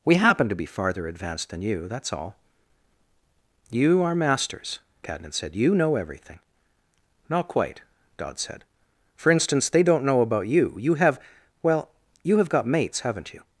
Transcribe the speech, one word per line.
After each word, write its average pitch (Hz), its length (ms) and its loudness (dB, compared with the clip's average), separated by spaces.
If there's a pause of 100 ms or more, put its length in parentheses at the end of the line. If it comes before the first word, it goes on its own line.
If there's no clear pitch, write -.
We 170 120 6
happen 180 340 2
to 98 60 -2
be 85 100 -6
farther 92 420 -4
advanced 82 420 -8
than 85 120 -8
you, 92 260 -4
that's 117 240 -10
all." 82 260 -8 (1300)
"You 151 320 2
are 170 140 0
masters," - 640 -2 (240)
Cadnan 78 300 -10
said. 78 220 -8
"You 135 200 2
know 156 200 2
everything." 80 440 -8 (920)
"Not 170 180 -2
quite," 80 340 -4 (360)
Dodd 71 220 -10
said. - 240 -10 (520)
"For - 160 4
instance, 151 380 2
they 170 140 4
don't 165 200 4
know 135 180 4
about 110 260 0
you. 147 300 2
You 139 180 0
have 147 240 2 (440)
well, 160 280 0 (320)
you 196 160 2
have 180 100 2
got 127 160 0
mates, 131 360 0
haven't 107 320 -6
you? - 100 -20 (160)